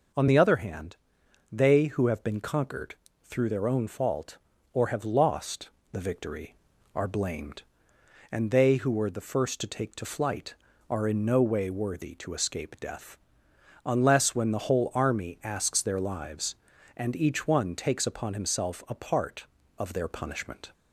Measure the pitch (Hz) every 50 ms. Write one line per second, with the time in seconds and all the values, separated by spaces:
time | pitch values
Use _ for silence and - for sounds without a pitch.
0 | _ _ _ 143 135 135 135 143 180 220 175 - - 98 73 78 78 87 - _
1 | _ _ _ _ _ _ _ _ _ _ 110 107 131 139 143 143 151 147 - -
2 | 123 120 113 - _ 113 107 107 - - - 151 135 - - 131 - _ - _
3 | _ _ _ _ _ _ - 127 120 110 107 98 98 120 131 131 113 104 - -
4 | 135 117 80 76 73 - - _ _ _ _ _ _ _ _ 127 120 - 131 107
5 | 101 110 107 131 156 151 - - - - - - - - _ _ _ _ - 104
6 | 87 95 85 - - 78 73 78 82 - _ _ _ _ _ _ _ _ _ 90
7 | 101 95 101 104 98 92 82 73 73 71 - - - _ _ _ _ _ _ _
8 | _ _ _ - - - - 113 110 107 120 131 131 135 135 127 - 135 113 107
9 | 107 101 87 104 - - - 135 127 - - - - 101 - - 113 - _ -
10 | - - - - 147 139 110 80 - - - _ _ _ _ _ _ _ 120 107
11 | 107 107 107 107 107 113 123 131 127 107 110 104 95 92 92 98 107 101 87 78
12 | 87 76 78 _ - - 82 78 - - - 85 76 78 - _ 73 73 73 76
13 | - - - _ _ _ _ _ _ _ _ _ _ - - - _ 131 120 123
14 | 123 139 139 139 - - - 120 113 113 107 104 - - 135 127 127 - - 127
15 | 135 135 123 107 90 87 85 _ - 110 104 95 - - - - - 107 95 95
16 | 95 98 95 90 73 76 78 76 - - - _ _ _ _ _ - - _ -
17 | 120 120 120 - 156 147 139 - - - 156 143 107 90 85 - - 147 127 -
18 | - 113 - - 120 107 98 107 95 - - - 95 90 87 - - - 151 _
19 | - - 170 139 92 - _ - - _ _ _ _ _ _ - 104 92 90 95
20 | 85 80 - - - 73 73 - - - - _ - - _ _ _ _